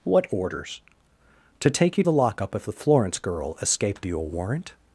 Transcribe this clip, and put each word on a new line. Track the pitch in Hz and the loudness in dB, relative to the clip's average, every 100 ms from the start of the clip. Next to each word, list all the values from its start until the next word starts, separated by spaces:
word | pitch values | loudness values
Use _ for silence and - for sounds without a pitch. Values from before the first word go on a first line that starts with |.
"What | - 180 180 | 4 2 2
orders?" | 101 90 76 - - _ _ _ _ _ _ _ _ | -4 -2 -6 -10 -16 _ _ _ _ _ _ _ _
"To | 143 | 2
take | - 175 196 | 4 2 4
you | |
the | 175 | 2
lockup | 151 120 - 98 | 4 2 0 -6
if | 104 - | -6 -8
the | |
Florence | - 147 147 95 - | -4 4 4 4 -4
girl | 101 85 71 - | -4 -4 -6 -4
escaped | - - 104 101 92 | -4 0 -2 -2 -4
you | 82 | -4
a | |
warrant?" | 80 82 90 147 - - _ | -4 -4 -4 -4 -6 -20 _